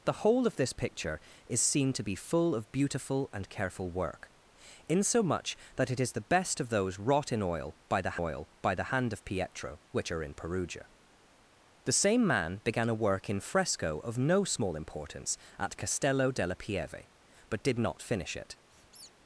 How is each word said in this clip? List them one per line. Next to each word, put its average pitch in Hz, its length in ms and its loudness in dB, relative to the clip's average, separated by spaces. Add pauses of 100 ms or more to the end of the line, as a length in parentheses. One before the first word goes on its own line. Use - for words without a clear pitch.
The - 180 -2
whole 240 260 6
of - 80 0
this 131 180 0
picture - 460 -4 (260)
is 117 160 0
seen 135 320 4
to 120 100 -4
be 101 120 -2
full 170 400 2
of 113 160 -4
beautiful 135 600 0
and 98 160 -6
careful 92 440 -4
work, 85 400 -4 (580)
insomuch 180 680 2 (200)
that 127 160 0
it 123 80 -2
is 127 140 0
the 107 140 -6
best 180 320 2
of 127 100 -4
those 95 280 0
wrought 139 340 2
in 110 120 0
oil 82 340 -2 (100)
by 101 140 2
the 92 160 -4
oil 78 340 -4 (100)
by 101 140 2
the 90 160 -4
hand 127 240 0
of - 100 -10
Pietro 90 540 -6 (140)
which 113 180 -2
are 80 140 -2
in 71 100 -8
Perugia. 87 560 -6 (960)
The 131 80 0
same 220 340 6
man 98 380 2
began 117 260 2
a 113 40 2
work 104 360 2
in 98 100 0
fresco 92 600 0
of 117 180 -6
no 175 260 4
small 98 300 -2
importance 76 640 -8 (220)
at - 160 -4
Castello 135 560 0
della 90 240 0
Pieve, - 520 -6 (420)
but 113 120 -2
did 120 160 2
not 107 240 0
finish 90 340 -4
it. - 220 -12 (680)